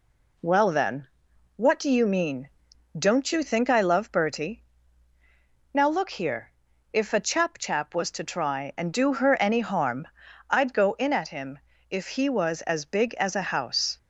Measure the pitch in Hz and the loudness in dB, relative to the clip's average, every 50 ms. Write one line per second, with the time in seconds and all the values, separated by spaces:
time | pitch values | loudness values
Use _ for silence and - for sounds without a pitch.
0 | _ _ _ _ _ _ _ _ - 170 180 196 220 196 156 147 123 98 120 143 | _ _ _ _ _ _ _ _ 0 2 4 4 4 4 4 2 2 2 -2 -6
1 | 135 _ _ _ _ _ _ - _ _ _ - 208 294 311 - - 294 262 240 | -10 _ _ _ _ _ _ -20 _ _ _ 2 2 2 2 2 0 0 2 4
2 | 233 208 190 185 175 151 139 127 135 - _ _ _ _ - _ _ _ _ 160 | 4 2 2 0 0 -2 -4 -6 -10 -14 _ _ _ _ -20 _ _ _ _ 0
3 | 143 196 226 269 277 - 339 320 285 - 233 226 247 269 254 226 202 175 170 190 | 2 4 4 4 0 0 -2 -2 -2 0 0 0 2 4 4 4 4 4 2 2
4 | 226 - - 185 160 156 - - 147 180 233 - _ _ _ _ _ _ _ _ | 2 0 0 0 0 0 -2 -4 -8 -8 -8 -14 _ _ _ _ _ _ _ _
5 | _ _ _ _ _ _ _ _ _ _ _ _ _ _ - 277 285 294 311 370 | _ _ _ _ _ _ _ _ _ _ _ _ _ _ 0 2 2 2 2 0
6 | 381 - - - 180 147 120 113 107 _ _ _ _ _ _ _ _ _ - 220 | -4 -4 -6 -6 -4 -4 -4 -6 -10 _ _ _ _ _ _ _ _ _ -4 -4
7 | 214 - - 208 - - - 330 339 339 _ - - - 170 147 151 _ - 170 | -2 0 -2 -2 -2 -2 0 0 0 -2 _ -10 -6 -4 -4 -4 -4 _ -4 -4
8 | 175 - - - 165 - - 180 160 143 139 135 143 139 - - 170 170 160 240 | -4 -4 -6 -10 -10 -8 -6 -4 -2 -2 -2 -4 -8 -10 -8 -6 -6 -4 0 2
9 | 262 285 269 247 254 277 262 - - 202 226 240 220 180 196 175 147 127 120 131 | 2 2 2 2 4 2 4 4 2 0 2 0 -2 -2 -2 0 0 0 -2 -4
10 | - - _ _ - - - - - - - 247 285 254 - 226 202 196 220 - | -10 -12 _ _ -20 -20 -20 -20 -6 -2 0 0 0 0 2 2 2 2 2 0
11 | 254 285 285 202 160 - 170 143 135 135 139 143 _ _ _ _ _ _ 185 190 | -2 0 0 -2 -2 -6 -10 -10 -10 -10 -12 -14 _ _ _ _ _ _ -8 -8
12 | - - - - 269 285 254 214 170 160 165 160 - - 165 156 147 _ - 202 | -6 -6 -2 -2 0 0 2 2 0 0 -2 -4 -4 -4 -4 -4 -4 _ 0 0
13 | 240 233 - - - 196 - 202 180 - 175 151 127 113 - - - - - _ | 0 0 0 -4 -4 -2 -2 -4 -4 -2 -2 -4 -4 -2 -4 -2 -2 -2 -4 _
14 | _ | _